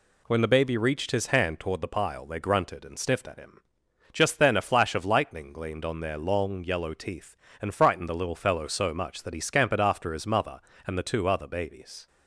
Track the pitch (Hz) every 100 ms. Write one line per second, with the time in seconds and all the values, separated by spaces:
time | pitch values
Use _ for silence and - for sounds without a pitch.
0 | _ _ _ 117 113 127 135 117 120 143
1 | - 98 - 135 87 80 - 90 85 104
2 | 98 67 69 82 87 98 85 76 69 71
3 | - 131 - - - - _ _ _ _
4 | _ - 160 - 147 101 - 120 113 101
5 | 90 117 151 82 71 76 80 78 80 80
6 | 80 76 82 101 98 95 90 90 80 80
7 | - 82 - _ _ - 107 - 156 90
8 | 87 85 90 82 101 85 76 - 92 82
9 | 80 - 95 82 - 143 120 104 104 92
10 | 87 80 104 107 71 65 _ - - 92
11 | - 117 92 92 71 85 82 - - -
12 | - _